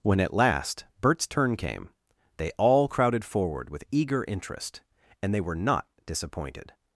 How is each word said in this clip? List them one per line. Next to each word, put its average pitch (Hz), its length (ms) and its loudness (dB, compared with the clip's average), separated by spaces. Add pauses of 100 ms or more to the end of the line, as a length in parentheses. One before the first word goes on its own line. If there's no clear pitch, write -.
When 98 160 4
at 92 140 2
last 101 520 0 (140)
Bert's - 280 2
turn 127 280 0
came, 50 360 -8 (460)
they 80 200 -4
all 131 300 6
crowded 120 360 2
forward 78 460 -2
with 73 220 -10
eager 139 360 0
interest, - 540 -8 (400)
and 98 100 0
they 104 100 0
were 85 140 -2
not 101 320 0 (200)
disappointed. - 680 -8 (220)